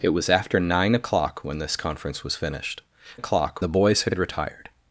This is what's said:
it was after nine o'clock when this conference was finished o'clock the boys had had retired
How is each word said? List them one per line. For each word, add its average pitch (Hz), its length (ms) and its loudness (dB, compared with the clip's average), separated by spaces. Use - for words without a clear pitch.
it - 80 4
was 82 200 0
after 92 300 4
nine 90 360 4
o'clock 95 480 -2
when 73 160 -4
this 76 180 -4
conference 73 460 -6
was 71 120 -6
finished - 460 -8
o'clock - 480 -2
the 92 60 0
boys 98 340 4
had - 120 0
had 90 120 -2
retired - 520 -4